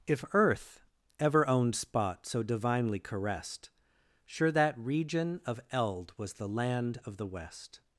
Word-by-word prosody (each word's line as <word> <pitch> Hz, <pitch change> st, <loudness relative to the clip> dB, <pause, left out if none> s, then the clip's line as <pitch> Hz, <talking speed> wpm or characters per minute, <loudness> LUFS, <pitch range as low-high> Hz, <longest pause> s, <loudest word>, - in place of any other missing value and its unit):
If -, -, +1 dB
earth -, -, +4 dB, 0.4 s
ever 150 Hz, 0 st, +5 dB
owned 125 Hz, -3 st, +3 dB
spot 105 Hz, -4 st, -2 dB
so 115 Hz, -2 st, -2 dB
divinely 120 Hz, -2 st, 0 dB
caressed, 100 Hz, -1 st, -6 dB, 0.6 s
Sure 160 Hz, 0 st, +2 dB
that 150 Hz, -3 st, +4 dB
region 165 Hz, +7 st, -1 dB
of 120 Hz, -1 st, -4 dB
eld 95 Hz, -8 st, -2 dB
was 100 Hz, -2 st, -7 dB
the 105 Hz, 0 st, -8 dB
Land 120 Hz, +2 st, -1 dB
of 105 Hz, -5 st, -11 dB
the 105 Hz, -, -6 dB
West! 95 Hz, -4 st, -12 dB
120 Hz, 145 wpm, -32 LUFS, 105-135 Hz, 0.6 s, ever